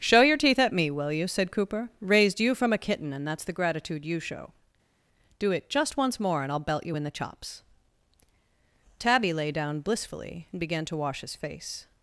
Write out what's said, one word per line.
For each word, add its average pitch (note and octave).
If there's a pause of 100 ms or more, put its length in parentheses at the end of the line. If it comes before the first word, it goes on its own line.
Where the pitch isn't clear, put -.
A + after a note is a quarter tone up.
"Show A3+
your D4
teeth C#4
at B3+
me, E3
will D3
you!" D#3
said F#3
Cooper. G#3+ (100)
"Raised G#3
you A#3+
from A#3+
a G#3
kitten D#3
and C#3+
that's D#3
the F3+
gratitude D#3+
you E3
show. - (880)
Do G3+
it D#3
just D4
once C4
more F3
and C#3
I'll D3+
belt D3+
you E3
in D3+
the D3
chops." - (1400)
Tabby A#3+
lay D3+
down D3
blissfully -
and F3+
began D#3+
to D#3+
wash D3
his -
face. - (160)